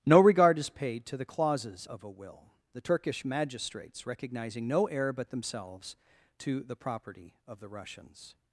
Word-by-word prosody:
No 155 +6 +11
regard 185 -4 +9
is 145 -2 -4
paid 120 -4 -7
to 125 +5 -8
the 130 - -7
clauses 125 - -2
of 105 - -14
a - - -12
will, 95 0 -19 0.2
the 125 - -12
Turkish 160 -3 -1
magistrates 130 -5 -5
recognizing 120 -2 -7
no 185 +9 +3
heir 135 -4 -2
but 130 -1 -8
themselves 105 -7 -8 0.4
to 135 -1 -4
the 120 0 -11
property 100 -8 -10
of 115 -4 -14
the 105 - -16
Russians. 100 -2 -16
125 Hz, 170 wpm, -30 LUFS, 110-145 Hz, 0.4 s, No